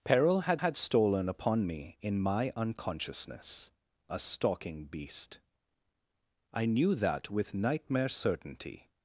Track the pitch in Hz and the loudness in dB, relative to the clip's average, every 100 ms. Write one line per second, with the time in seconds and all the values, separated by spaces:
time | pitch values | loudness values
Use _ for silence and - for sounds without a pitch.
0 | - 127 156 190 180 165 170 147 - 120 | 4 6 6 4 2 2 0 0 4 4
1 | 107 98 92 92 117 113 92 80 71 - | 6 4 0 -2 0 2 0 -4 -10 -8
2 | 107 101 98 101 131 117 113 113 - 80 | -2 0 0 0 -2 -2 -4 -4 -6 -4
3 | - - - - - - - _ _ _ | -6 -6 -8 -8 -10 -10 -12 _ _ _
4 | _ 82 - - 113 92 90 78 73 80 | _ -4 -4 2 0 0 -6 -10 -10 -10
5 | 71 - - - _ _ _ _ _ _ | -8 -8 -8 -12 _ _ _ _ _ _
6 | _ _ _ _ _ - 113 113 180 147 | _ _ _ _ _ -2 2 2 2 2
7 | 98 71 - 104 101 101 113 156 - 131 | 0 0 -4 -4 -2 -2 0 -2 -2 0
8 | 131 - 113 85 73 65 - - _ _ | 0 0 0 0 -6 -12 -12 -14 _ _